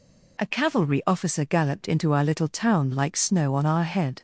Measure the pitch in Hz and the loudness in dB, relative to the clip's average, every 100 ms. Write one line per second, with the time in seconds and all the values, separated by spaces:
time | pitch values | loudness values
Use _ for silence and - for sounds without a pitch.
0 | _ _ _ - 208 - 311 277 147 139 | _ _ _ -8 -4 -2 0 2 2 2
1 | - 185 175 - 143 170 147 143 - 160 | 2 0 -2 -2 0 0 0 -2 -2 0
2 | 160 143 147 156 156 - 233 190 135 131 | 2 2 2 0 -2 0 0 2 2 0
3 | 143 - - 190 143 135 151 160 165 190 | -2 -2 0 2 2 0 0 0 0 -2
4 | 143 123 | -2 -4